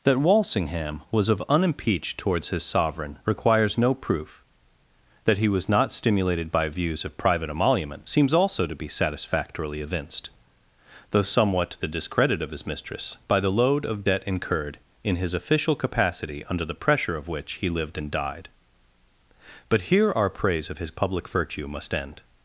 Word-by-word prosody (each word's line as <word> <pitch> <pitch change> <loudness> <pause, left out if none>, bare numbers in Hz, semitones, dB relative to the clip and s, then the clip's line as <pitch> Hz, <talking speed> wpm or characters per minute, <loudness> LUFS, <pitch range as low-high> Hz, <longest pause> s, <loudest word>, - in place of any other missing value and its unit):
That 135 -1 +5
Walsingham 85 - +2
was 110 -1 +2
of 110 -3 +2
unimpeached 145 - +1
towards - - -1
his - - -1
sovereign 75 -2 -1
requires 110 0 +3
no 120 +3 +4
proof; 80 - -5 0.8
that 110 -3 +5
he 110 +1 +2
was 95 -1 0
not 105 +6 +4
stimulated 90 -7 +1
by 80 -1 +2
views 80 0 -3
of - - -10
private - - +1
emolument - - 0
seems 145 -1 +4
also 175 - +4
to 80 -2 -7
be - - -8
satisfactorily 75 -1 -2
evinced, 75 0 -5 0.8
though 100 -2 +3
somewhat 95 -3 +3
to - - -10
the - - -2
discredit 80 0 +1
of - - -5
his - - -4
mistress, - - -4
by 100 - +4
the 95 -1 +1
load 130 +7 +3
of 105 -2 -4
debt 95 -1 +2
incurred 80 -6 -3 0.2
in 90 - 0
his 90 0 -2
official 150 - +2
capacity 75 - -1
under 85 -2 -2
the 85 - -8
pressure 145 - +2
of 75 +2 -10
which 75 -3 -6
he 95 - -2
lived 80 -2 -4
and 75 -1 -6
died: - - -5 1.2
but 110 -5 +2
here 205 +3 +5
our 105 -4 +2
praise 90 -5 -1
of - - -8
his - - -6
public - - -3
virtue 75 - -3
must 75 +1 -5
end. 70 +2 -5
95 Hz, 170 wpm, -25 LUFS, 80-115 Hz, 1.2 s, That